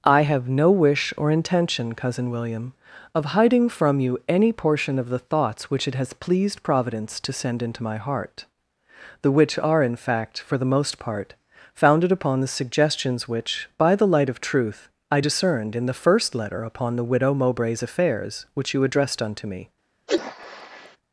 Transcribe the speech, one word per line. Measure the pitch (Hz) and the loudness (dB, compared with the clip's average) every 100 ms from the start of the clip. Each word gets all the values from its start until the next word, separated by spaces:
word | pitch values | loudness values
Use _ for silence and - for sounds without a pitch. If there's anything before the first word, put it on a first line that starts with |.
"I | - 143 | 6 6
have | 147 143 123 | 6 0 0
no | 131 165 | 2 4
wish | 196 147 143 - | 6 4 4 -2
or | - 151 | -2 0
intention, | 160 165 175 170 - 117 | 0 2 0 0 -2 -6
cousin | 113 127 120 123 | -4 -6 -4 -6
William, | 117 117 113 123 _ _ - - | -4 -6 -8 -10 _ _ -20 -4
of | 165 147 175 | -4 0 4
hiding | 233 240 240 | 4 4 2
from | - 151 139 | 2 2 2
you | 127 123 - | 0 -2 0
any | 175 226 | 2 2
portion | 220 160 147 - 135 | 2 0 0 0 -4
of | 120 | -2
the | 123 | -6
thoughts | _ 156 123 - - | _ 0 0 -4 -6
which | 139 - | -4 -2
it | |
has | 131 127 | -4 -6
pleased | - - 180 202 - | -8 0 0 0 -4
Providence | - 135 123 113 107 - | 0 0 0 -6 -8 -8
to | - | -8
send | 131 131 120 | -6 -4 -4
into | 120 113 | -6 -6
my | 113 110 | -6 -6
heart; | 110 131 90 - - _ _ _ _ - - - | -4 -6 -6 -14 -20 _ _ _ _ -20 -20 -2
the | 143 | 2
which | 139 147 - | 4 4 2
are | 156 160 | 0 2
in | 127 | 2
fact, | 120 - 113 110 - | -2 -2 -2 -4 -12
for | - 135 | -6 -2
the | |
most | 127 135 143 - | 0 0 -2 -6
part, | - 104 98 - _ _ - | -8 -8 -10 -16 _ _ -20
founded | - 151 156 180 | 2 4 4 2
upon | 185 143 131 | 0 0 -2
the | 131 | -2
suggestions | - 127 - 151 - 135 123 - | -4 -4 0 0 0 -4 -4 -4
which, | 117 - - - - | -6 -6 -10 -10 0
by | 160 | 2
the | 202 208 | 4 4
light | 156 135 | 2 0
of | 120 | -4
truth, | - 143 113 - - _ _ | -2 0 -2 -6 -20 _ _
I | 143 | 0
discerned | 147 - 190 135 107 | 0 0 0 0 -4
in | 113 123 | -4 -4
the | 127 | 0
first | 170 175 - | 4 4 2
letter | 123 104 90 | -4 -6 -8
upon | 113 - 120 | -10 -6 -4
the | 120 | -2
widow | 120 123 131 | 0 2 2
Mowbray's | 139 127 123 117 113 | 2 0 0 -2 -2
affairs | 120 - 175 107 98 - - | -6 0 0 0 -6 -12 -10
which | - 131 | -6 -2
you | 139 | 0
addressed | 135 143 135 - | 2 2 0 -2
unto | 110 104 107 | -6 -6 -10
me." | 92 - _ _ _ - 339 - - - - - - - _ _ | -10 -14 _ _ _ -2 -2 -2 -16 -20 -20 -20 -20 -20 _ _